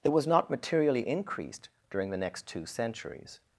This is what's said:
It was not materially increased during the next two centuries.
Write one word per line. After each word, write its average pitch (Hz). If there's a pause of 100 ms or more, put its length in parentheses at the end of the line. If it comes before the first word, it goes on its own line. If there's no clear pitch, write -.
It 147
was 147
not 170
materially 147
increased 123 (220)
during 98
the 98
next 92
two 82
centuries. - (200)